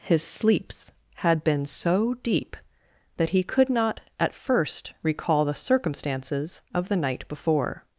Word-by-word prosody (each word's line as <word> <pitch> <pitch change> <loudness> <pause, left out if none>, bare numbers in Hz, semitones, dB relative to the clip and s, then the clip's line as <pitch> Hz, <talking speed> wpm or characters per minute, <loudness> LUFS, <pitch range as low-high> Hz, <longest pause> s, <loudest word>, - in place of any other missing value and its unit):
His 165 -3 +2
sleeps 215 +6 0 0.2
had 165 -2 +2
been 145 -3 +2
so 185 - +1
deep 240 -1 -2 0.6
that 165 -1 +2
he 185 -1 +3
could 265 +7 +3
not 230 -4 +1 0.2
at - - +1
first 245 - -1
recall 155 -1 +2
the 145 0 -1
circumstances 145 - -1
of 180 +1 -1
the 205 - +1
night 135 -7 -2
before. 150 -2 -1
165 Hz, 145 wpm, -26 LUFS, 150-215 Hz, 0.6 s, he